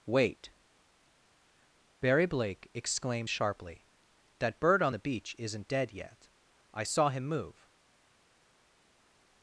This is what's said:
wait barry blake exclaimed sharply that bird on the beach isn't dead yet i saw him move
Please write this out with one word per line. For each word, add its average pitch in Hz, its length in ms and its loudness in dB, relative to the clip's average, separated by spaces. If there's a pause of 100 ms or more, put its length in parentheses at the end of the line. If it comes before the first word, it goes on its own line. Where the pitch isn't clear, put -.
wait 117 420 2 (1500)
barry 135 260 4
blake 123 480 -4
exclaimed 117 560 -2
sharply 98 580 -4 (540)
that 113 220 -2
bird 185 200 4
on 135 120 2
the 113 80 -4
beach 123 400 -6
isn't 110 300 -8
dead 135 220 -2
yet - 380 -14 (420)
i 107 120 -6
saw 147 260 2
him 131 160 -2
move 135 420 -6 (1800)